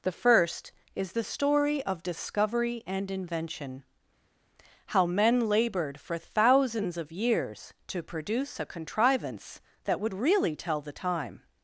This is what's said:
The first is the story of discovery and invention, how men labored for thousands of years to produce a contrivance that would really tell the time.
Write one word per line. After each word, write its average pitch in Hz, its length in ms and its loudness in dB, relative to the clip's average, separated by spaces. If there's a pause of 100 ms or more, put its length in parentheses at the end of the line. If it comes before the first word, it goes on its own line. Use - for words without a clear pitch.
The 185 80 0
first 202 600 2 (240)
is 190 180 -4
the - 180 -4
story 294 540 2
of 180 220 -4
discovery 226 840 -2
and 190 240 -4
invention, 160 720 -6 (1000)
how 185 220 2
men 220 420 4
labored 196 500 0
for 170 200 -6
thousands 214 800 2
of 160 120 -6
years 175 640 -2 (140)
to 180 160 -6
produce 208 580 -4
a 160 60 -4
contrivance 175 960 -2 (220)
that 180 160 0
would 202 120 -2
really 220 440 2
tell 156 240 -2
the 147 120 -10
time. 135 500 -4 (200)